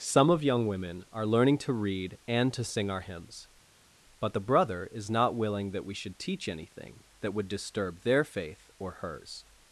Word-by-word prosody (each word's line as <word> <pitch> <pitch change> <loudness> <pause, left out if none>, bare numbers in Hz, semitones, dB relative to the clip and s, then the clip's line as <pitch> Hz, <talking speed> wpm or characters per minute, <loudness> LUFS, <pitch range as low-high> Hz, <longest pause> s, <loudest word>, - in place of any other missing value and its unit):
Some 140 +3 +7
of 170 -3 +4
young 125 -5 +4
women 95 -3 -5
are 110 -1 -3
learning 125 +6 +6
to 135 0 -1
read 95 -5 -3
and 120 +2 +3
to 120 - -3
sing 105 -2 -2
our 95 -1 -3
hymns, 90 -3 -13 0.7
but - - -2
the - - -1
brother 90 -1 +3
is 110 -1 -9
not 120 +2 +3
willing 100 -3 -2
that - - -5
we 100 - -9
should 95 -2 -8
teach 185 -1 -5
anything 80 -7 -10 0.2
that 100 -3 -4
would 105 -3 -3
disturb 100 -3 -5
their 135 +5 +5
faith - - -9
or - - -7
hers. - - -10
105 Hz, 190 wpm, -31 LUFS, 95-120 Hz, 0.7 s, Some